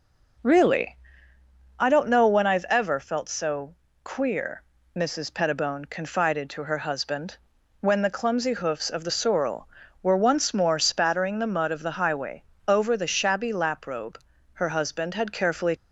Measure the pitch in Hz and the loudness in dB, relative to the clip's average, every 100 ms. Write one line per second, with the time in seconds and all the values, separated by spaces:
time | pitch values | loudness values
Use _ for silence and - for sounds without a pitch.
0 | _ _ _ _ 233 349 240 120 - - | _ _ _ _ 4 6 6 2 -2 -10
1 | - - - _ _ _ - - 247 294 | -20 -20 -20 _ _ _ -20 -2 4 4
2 | 220 240 226 208 202 185 175 233 196 139 | 4 6 6 6 4 0 2 0 2 -4
3 | - 156 - - 156 147 143 - _ _ | -2 -6 -4 -4 -4 -4 -8 -16 _ _
4 | - - 269 170 - - _ _ _ 175 | -12 -2 -2 -2 -4 -10 _ _ _ -4
5 | 170 - 143 - 160 147 147 143 143 - | -4 -4 -8 -2 0 0 -2 -4 -10 -12
6 | 160 185 165 151 143 - 151 151 151 139 | -6 0 0 0 -6 -10 -6 -4 -4 -6
7 | - 143 165 - _ _ _ _ 202 202 | -4 -6 -6 -14 _ _ _ _ 0 2
8 | 202 - 233 240 247 240 175 151 - 160 | 0 0 0 0 -2 -2 -2 -2 -4 -6
9 | 165 - 233 185 131 71 - - - _ | -6 -2 0 2 0 -4 -12 -20 -20 _
10 | 185 190 220 294 - 208 170 156 - - | 0 4 4 2 0 2 2 2 0 2
11 | 165 170 190 214 226 180 160 156 160 156 | 0 2 -2 -2 -2 0 -2 -2 -6 -2
12 | 175 147 123 - _ _ - 202 214 233 | -2 0 -6 -12 _ _ 2 2 2 0
13 | 165 - 196 196 240 202 160 151 - 123 | 0 0 0 0 -2 -2 -2 -2 -8 -8
14 | 110 - _ _ _ - 135 160 151 - | -8 -14 _ _ _ -4 -2 0 -2 -4
15 | 165 196 220 - 180 160 175 165 _ | -4 -2 -4 0 -2 0 -2 -2 _